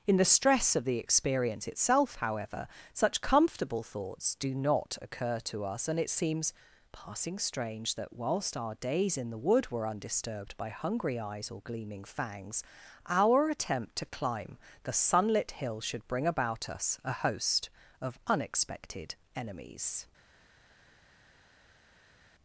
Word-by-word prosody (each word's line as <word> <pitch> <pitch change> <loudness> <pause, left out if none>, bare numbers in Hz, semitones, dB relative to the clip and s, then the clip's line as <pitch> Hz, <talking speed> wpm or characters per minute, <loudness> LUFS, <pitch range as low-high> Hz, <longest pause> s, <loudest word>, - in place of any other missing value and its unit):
In 200 -2 +6
the 190 - +6
stress 270 +4 +8
of 160 - +1
the 125 -1 0
experience 125 -2 +3
itself, 265 +2 +4
however, - - -4 0.2
such - - +2
comfortable 275 - +3
thoughts 100 -3 -3
do 135 -1 -4
not 140 +2 +1
occur 120 -2 -4
to 110 -3 -5
us, 100 +8 -3
and 160 +1 0
it - - -1
seems 160 -2 0 0.4
passing 165 - -6
strange 115 - -2
that, - - -9
whilst 145 - -2
our 110 -2 -5
days 165 - 0
in 120 -3 -5
the 115 - -8
wood 235 - +3
were 115 -3 -3
undisturbed 105 0 -4
by 110 - -7
hungry 135 - -3
eyes 105 -1 -7
or 100 - -12
gleaming 105 -4 -9
fangs, 100 -1 -5 0.4
our 230 - +6
attempt 300 - -3
to - - -2
climb - - -5 0.3
the - - -5
sunlit 210 +5 +4
hill 115 -5 -6
should 115 -1 -5
bring 125 +5 -2
about 115 -9 -1
us - - -1
a - - -3
host - - +1 0.3
of - - -6
unexpected - - -1 0.2
enemies. - - -6
125 Hz, 140 wpm, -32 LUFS, 110-180 Hz, 0.4 s, stress